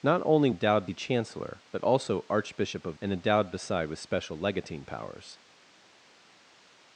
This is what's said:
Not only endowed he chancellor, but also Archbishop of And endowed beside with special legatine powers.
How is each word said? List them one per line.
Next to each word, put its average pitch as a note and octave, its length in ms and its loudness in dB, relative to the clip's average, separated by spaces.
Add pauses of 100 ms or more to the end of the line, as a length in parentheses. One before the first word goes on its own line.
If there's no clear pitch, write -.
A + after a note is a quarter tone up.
Not D#3+ 220 4
only D3+ 240 6
endowed G#2 380 4
he G2 60 -6
chancellor, - 680 -4 (100)
but G2 100 -4
also A#2 480 0
Archbishop G#2 560 -2
of D#2+ 140 -8
And G2+ 120 -4
endowed G2+ 380 2
beside F2+ 380 -4
with D#2 100 -8
special F2 400 -6
legatine F2 480 -4
powers. - 540 -12 (1600)